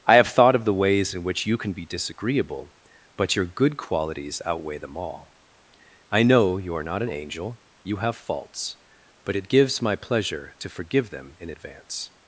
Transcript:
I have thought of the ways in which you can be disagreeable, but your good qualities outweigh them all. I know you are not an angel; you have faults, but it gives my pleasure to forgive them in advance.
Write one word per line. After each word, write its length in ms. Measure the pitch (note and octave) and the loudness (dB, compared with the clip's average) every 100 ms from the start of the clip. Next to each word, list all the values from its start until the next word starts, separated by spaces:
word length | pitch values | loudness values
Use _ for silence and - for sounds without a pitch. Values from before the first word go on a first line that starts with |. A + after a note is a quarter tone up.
I 120 | - | 8
have 140 | A#2+ A#2 | 6 8
thought 260 | - B2 | 6 6
of 100 | B2+ | 6
the 80 | A2 | 2
ways 400 | F#2+ G2 G2 G2 | 2 4 4 0
in 100 | F#2 | -4
which 220 | F2 F2+ | -4 -4
you 120 | G#2+ A2+ | -2 -2
can 160 | G#2 | -2
be 120 | F#2 | -6
disagreeable, 880 | D#2+ F2 - - G#2+ C3+ D#2 C2+ C#2+ _ _ - _ - | -8 -8 -8 -6 -2 0 -2 -6 -12 _ _ -20 _ -4
but 180 | F#2 | -2
your 100 | G#2 | 0
good 320 | F2 - C#3+ D3 | -2 2 0 0
qualities 640 | - E2+ D#2 D#2 C#2+ - | -4 -2 -2 -6 -8 -8
outweigh 360 | E2+ E2 D#2 D2 | -4 -6 -6 -10
them 180 | D#2 F#2+ | -10 -10
all. 400 | F2 D2 D2+ _ _ _ _ _ _ _ _ | -10 -10 -18 _ _ _ _ _ _ _ _
I 120 | G#2 | 4
know 340 | A#2+ B2+ G2 F#2 | 6 6 6 0
you 180 | F#2 | -4
are 80 | E2 | -6
not 200 | D#2 F#2+ | -4 -4
an 80 | A#2+ | -4
angel; 500 | D2+ D2+ D#2+ G2+ A#2 _ _ | -6 -8 -8 -8 -10 _ _
you 140 | F#2 G2+ | -8 -4
have 180 | A#2 | -4
faults, 600 | A2+ - C#2+ - - - - _ _ _ _ | -4 -8 -8 -8 -12 -12 -12 _ _ _ _
but 120 | - | -6
it 120 | G2 F#2+ | -6 2
gives 320 | C3 C3+ - | 4 4 0
my 160 | A2 | -2
pleasure 600 | G2 - A#2 G2+ D2+ C#2 - | -4 -2 -2 -2 -8 -12 -14
to 120 | F#2+ | -12
forgive 420 | - E2+ C3+ A2 | -12 -2 -2 -2
them 240 | C#2 C2+ - | -12 -16 -16
in 140 | E2 | -14
advance. 640 | D2+ D2+ - - - - _ | -12 -16 -18 -14 -14 -14 _